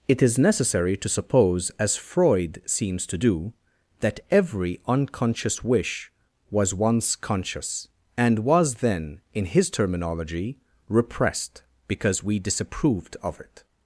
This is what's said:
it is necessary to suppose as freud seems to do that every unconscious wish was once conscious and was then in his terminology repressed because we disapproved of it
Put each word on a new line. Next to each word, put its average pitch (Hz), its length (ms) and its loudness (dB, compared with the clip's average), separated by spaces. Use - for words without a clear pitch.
it 127 140 2
is 120 160 4
necessary 101 600 2
to - 120 -10
suppose 92 680 2
as 107 160 0
freud 95 680 0
seems 95 420 -4
to 95 100 -6
do 92 360 0
that - 200 -2
every 104 580 0
unconscious 120 760 -2
wish - 480 -2
was 101 240 0
once 110 420 0
conscious - 720 -6
and 117 220 4
was 143 360 2
then 85 460 -2
in 104 120 -2
his 170 240 2
terminology 85 880 -4
repressed - 760 -2
because 98 360 -2
we 104 160 0
disapproved 101 840 -2
of 85 180 -6
it - 240 -20